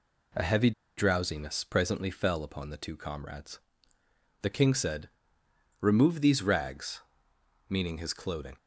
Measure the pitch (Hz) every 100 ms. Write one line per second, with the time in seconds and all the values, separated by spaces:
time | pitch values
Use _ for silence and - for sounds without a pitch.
0 | _ _ _ - 85 107 120 110 _ -
1 | 98 90 87 76 73 - - 92 90 104
2 | 95 - 95 82 73 - 73 73 - 78
3 | 78 73 71 73 - - _ _ _ _
4 | _ _ _ _ 101 - 135 135 82 76
5 | - _ _ _ _ _ _ _ 101 107
6 | 151 160 143 135 98 90 67 69 - -
7 | _ _ _ _ _ _ _ 95 87 80
8 | 82 - - 80 67 -